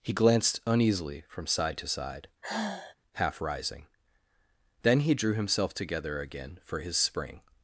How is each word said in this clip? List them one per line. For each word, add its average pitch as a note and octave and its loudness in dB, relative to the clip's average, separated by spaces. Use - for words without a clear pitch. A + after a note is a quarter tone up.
He - -4
glanced A2+ 4
uneasily G2 2
from - -10
side D#2+ -2
to - -8
side, C#2+ -6
half D#2+ -2
rising. C#2+ -6
Then B2 6
he D3 4
drew A2 2
himself G#2 0
together D#2 -4
again C#2 -10
for - -6
his E2+ -6
spring. - -2